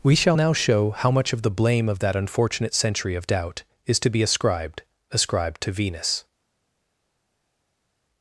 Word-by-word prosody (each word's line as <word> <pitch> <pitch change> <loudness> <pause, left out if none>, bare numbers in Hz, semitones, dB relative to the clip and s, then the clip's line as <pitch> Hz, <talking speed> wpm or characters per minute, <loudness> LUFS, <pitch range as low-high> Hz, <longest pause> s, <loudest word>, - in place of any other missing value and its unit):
We 140 +1 +6
shall 165 +1 +4
now 160 +1 +3
show 105 -7 +2
how 125 +4 +1
much 130 0 +1
of 120 -2 -4
the 115 - +1
blame 115 +2 +1
of 100 -3 -2
that 95 -1 -1
unfortunate 110 +3 -2
century 105 -4 0
of 90 - -9
doubt 90 -4 -4 0.2
is 120 -2 +3
to 130 - +2
be 115 0 0
ascribed 110 - 0 0.3
ascribed 85 -1 0
to 105 - -3
Venus. 95 -4 -2
110 Hz, 160 wpm, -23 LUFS, 95-120 Hz, 0.3 s, We